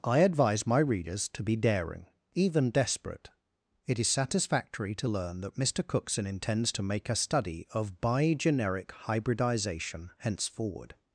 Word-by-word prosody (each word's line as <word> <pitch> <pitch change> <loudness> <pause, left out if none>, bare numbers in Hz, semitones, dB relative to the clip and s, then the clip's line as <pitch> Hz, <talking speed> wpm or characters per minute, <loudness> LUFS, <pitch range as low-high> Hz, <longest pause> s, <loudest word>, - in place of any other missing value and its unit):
I 120 +5 +4
advise 140 - +5
my 120 +4 +4
readers 100 - 0
to - - -8
be 110 - +1
daring, 95 -6 0 0.3
even 165 -9 +3
desperate. - - -1 0.6
It 130 - -1
is 115 - +3
satisfactory 135 - +1
to 100 - -3
learn 90 -6 -3
that 100 +5 -9
Mister 135 +7 +2
Cookson 120 -6 -1
intends 110 +4 -1
to 105 - -3
make 100 +3 -3
a 115 - 0
study 85 -3 0
of 105 -5 -4
bi 135 +7 +3
generic 120 - 0
hybridization 110 -7 -2
henceforward. 110 -2 -4
110 Hz, 145 wpm, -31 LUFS, 95-130 Hz, 0.6 s, advise